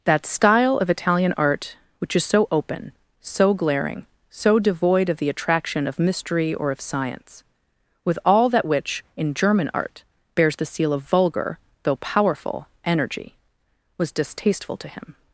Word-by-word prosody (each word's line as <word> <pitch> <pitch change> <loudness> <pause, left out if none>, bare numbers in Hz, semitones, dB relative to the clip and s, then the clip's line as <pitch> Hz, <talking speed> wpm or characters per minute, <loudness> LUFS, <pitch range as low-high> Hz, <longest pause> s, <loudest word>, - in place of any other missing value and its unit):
That 155 -3 +3
style 235 +5 +4
of 190 - -1
Italian 180 0 +2
art 145 -1 0 0.2
which - - -5
is 175 - +3
so 210 +1 +3
open, 155 -3 -3 0.3
so 195 +1 +3
glaring, 150 -7 -2 0.2
so 215 0 +3
devoid 185 -3 +2
of 170 - -1
the 145 -2 -1
attraction 155 0 -1
of 135 +2 -6
mystery 170 -2 0
or 145 -2 -2
of 135 - -8
science, 135 -3 -7 0.6
with 170 -2 0
all 220 +7 +6
that 235 -6 +2
which 150 -4 -2
in 150 -2 -3
German 195 -3 +2
art - - -5 0.3
bears 155 -3 +3
the 160 - -4
seal 155 0 -2
of 140 -1 -2
vulgar, 180 +1 0 0.2
though 140 -3 0
powerful 195 +1 -1 0.2
energy, 160 -7 -2 0.6
was 170 -5 -2
distasteful 190 +7 -3
to - - -12
him. - - -16
170 Hz, 155 wpm, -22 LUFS, 150-190 Hz, 0.6 s, all